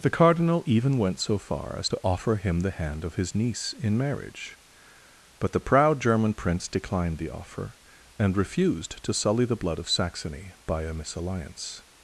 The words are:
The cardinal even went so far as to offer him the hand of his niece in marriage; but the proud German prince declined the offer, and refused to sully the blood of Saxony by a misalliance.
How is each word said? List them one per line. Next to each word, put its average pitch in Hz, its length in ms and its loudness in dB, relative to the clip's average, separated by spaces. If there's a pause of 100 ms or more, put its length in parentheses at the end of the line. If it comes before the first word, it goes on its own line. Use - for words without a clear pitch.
The 143 80 2
cardinal 170 560 4
even 131 320 4
went 95 220 0
so 107 180 0
far - 400 -6
as - 100 -4
to - 180 -2
offer 95 320 2
him 90 240 0
the 95 100 0
hand 78 340 -4
of 85 120 -6
his 92 200 -2
niece 110 380 -2
in 110 240 0
marriage; - 640 -4 (800)
but - 160 -2
the - 120 0
proud 143 360 6
German 110 320 4
prince 87 340 -2
declined 87 500 -2
the 78 120 -6
offer, - 480 -10 (420)
and 98 160 4
refused 101 680 0
to 107 100 -2
sully 113 320 2
the 117 100 0
blood 82 240 -2
of 82 100 -8
Saxony 87 600 -4 (140)
by 80 180 -2
a 80 100 -4
misalliance. 85 920 -8 (180)